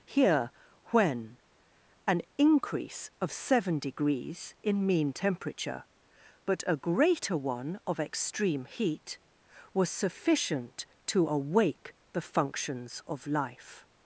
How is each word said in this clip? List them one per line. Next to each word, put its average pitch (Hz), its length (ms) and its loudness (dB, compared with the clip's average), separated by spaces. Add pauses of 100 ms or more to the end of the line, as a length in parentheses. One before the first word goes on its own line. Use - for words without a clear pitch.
Here, 165 460 4 (340)
when, 127 540 2 (680)
an 175 140 2 (160)
increase 285 720 2 (120)
of - 100 -4
seven 185 480 0
degrees 143 840 -4
in 202 220 0
mean 160 280 2
temperature, 151 720 -4 (600)
but 190 220 -2
a 175 80 2
greater 202 640 0
one 135 480 -4
of 180 140 -2
extreme 151 680 -2
heat, - 540 -4 (540)
was 185 160 2
sufficient - 960 -2 (220)
to 170 200 2
awake 151 680 0 (200)
the 175 80 -4
functions 135 840 -4
of 143 200 -8
life. 143 580 -4 (200)